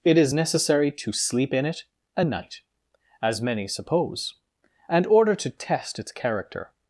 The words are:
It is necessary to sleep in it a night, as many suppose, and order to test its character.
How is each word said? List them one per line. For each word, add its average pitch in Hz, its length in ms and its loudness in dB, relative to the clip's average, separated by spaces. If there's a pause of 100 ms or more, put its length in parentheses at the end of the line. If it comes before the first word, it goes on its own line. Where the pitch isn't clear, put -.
It 165 140 6
is 139 160 4
necessary 151 600 2
to 113 200 -8
sleep 127 400 -2
in 131 140 0
it 165 180 -6 (320)
a 185 80 2
night, 120 380 -4 (600)
as 113 200 0
many 110 260 -2
suppose, - 680 -4 (540)
and 175 180 2
order 214 300 6
to 139 140 -6
test - 480 -4
its - 140 -10
character. 98 580 -6 (200)